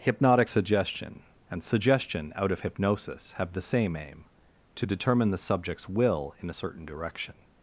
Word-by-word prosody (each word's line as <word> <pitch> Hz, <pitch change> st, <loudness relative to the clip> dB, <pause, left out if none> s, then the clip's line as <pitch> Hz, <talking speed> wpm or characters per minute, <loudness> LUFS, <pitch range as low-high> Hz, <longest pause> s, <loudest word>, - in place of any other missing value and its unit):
Hypnotic 125 Hz, -1 st, +5 dB
suggestion, -, -, 0 dB, 0.3 s
and 85 Hz, -2 st, -3 dB
suggestion 110 Hz, -, +2 dB
out 100 Hz, 0 st, +1 dB
of 90 Hz, -, -2 dB
hypnosis, 100 Hz, +1 st, -2 dB
have 90 Hz, -2 st, -3 dB
the 95 Hz, 0 st, -4 dB
same 100 Hz, -4 st, +2 dB
aim: 75 Hz, -2 st, -13 dB, 0.5 s
to -, -, -3 dB
determine 115 Hz, +2 st, +2 dB
the 95 Hz, -, -1 dB
subject's 95 Hz, -3 st, -2 dB
will 95 Hz, -, +1 dB
in -, -, -8 dB
a -, -, -9 dB
certain 80 Hz, -, -6 dB
direction. 75 Hz, +2 st, -8 dB
95 Hz, 155 wpm, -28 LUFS, 85-115 Hz, 0.5 s, Hypnotic